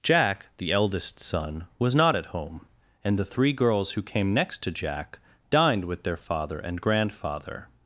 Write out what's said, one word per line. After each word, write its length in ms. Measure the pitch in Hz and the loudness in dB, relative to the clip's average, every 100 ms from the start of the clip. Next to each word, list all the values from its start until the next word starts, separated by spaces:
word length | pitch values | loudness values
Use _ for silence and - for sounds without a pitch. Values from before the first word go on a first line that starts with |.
Jack, 440 | - 165 110 98 - - | 4 4 4 -2 -10 -8
the 140 | 85 | 0
eldest 480 | 98 104 95 - - | 2 2 0 -6 -6
son, 480 | - 87 76 78 87 _ | -4 -2 -4 -8 -10 _
was 160 | 123 | 2
not 220 | 139 165 | 4 4
at 120 | 98 80 | 2 -4
home, 400 | 87 78 82 - _ _ _ | -8 -8 -12 -18 _ _ _
and 140 | 101 101 | -2 0
the 80 | 95 | 0
three 260 | - 139 | 2 2
girls 400 | 139 120 104 95 | 4 2 2 0
who 120 | - | -4
came 300 | 95 107 98 | -2 0 2
next 300 | 110 185 - | 0 -2 -4
to 80 | - | -6
Jack 480 | 82 80 73 - - _ _ _ | -4 -6 -6 -10 -16 _ _ _
dined 360 | 147 160 110 | 4 4 2
with 180 | 85 87 | -2 -4
their 140 | 92 82 | -4 -6
father 420 | - 80 76 78 | -4 -4 -4 -6
and 200 | 87 87 | -6 -2
grandfather. 920 | 110 107 107 - 80 73 - - - _ | 0 2 0 -4 -6 -6 -8 -14 -14 _